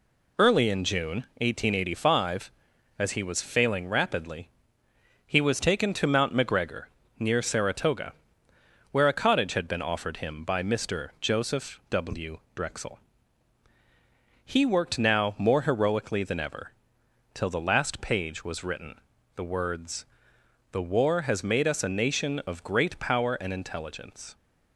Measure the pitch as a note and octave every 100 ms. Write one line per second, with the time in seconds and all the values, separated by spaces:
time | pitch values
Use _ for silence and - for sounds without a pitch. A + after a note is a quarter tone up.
0 | _ _ _ - A3+ G3 A#2 F#2+ F#2 F#2+
1 | D#2+ G2 - - A#2+ A2+ A2+ G2 F2+ E2+
2 | D3+ D3+ F2+ F2+ - _ _ _ _ -
3 | G2+ G#2+ F#2 F2 - A#2+ A#2+ G2 F2+ A2
4 | F3+ F2 E2 D#2+ E2+ _ _ _ _ _
5 | _ _ _ D3 C#3+ C3+ - G3+ G#3 F#3
6 | D3+ C#3 C#3 A#2+ B2 G2 E2 - - _
7 | _ _ A2+ A#2+ - A2+ G2+ - D#3+ B2
8 | - - _ _ _ _ _ _ _ C3+
9 | C#3+ - A#3 G3 G2 - E2+ E2+ E2+ E2+
10 | F2 D#2+ D#2+ D#2 D#2+ F#2 F#2 A2+ - F2
11 | C#2 _ - A2 A#2+ C#3 - - _ F#2+
12 | F2 E2 D#2+ D#2+ _ - E2 - - -
13 | _ _ _ _ _ _ _ _ _ _
14 | _ _ _ _ - C4 C#4 F3+ E3+ -
15 | A2+ G#2+ G#2 G2+ G2+ C#3+ D3 A#2+ G#2 G#2+
16 | - G#2 F#2+ F2+ D2 - - _ _ _
17 | _ _ _ - F#2+ E2+ E2+ A2+ D3 -
18 | - A2 D#2+ D#2+ E2+ E2 F2+ E2+ D#2 -
19 | _ _ _ - F2 F#2 F2+ E2+ E2+ -
20 | - _ _ _ _ _ _ G2+ F2 G2+
21 | C#3+ F3 C#3 G2+ G2 A#2 D3+ D3 G2 G2
22 | B2 - D3 C#3+ - E2+ - G#2 E3+ -
23 | - B2 A#2+ B2 F#2+ F#2 F#2 E2+ D#2+ -
24 | - - - - _ _ _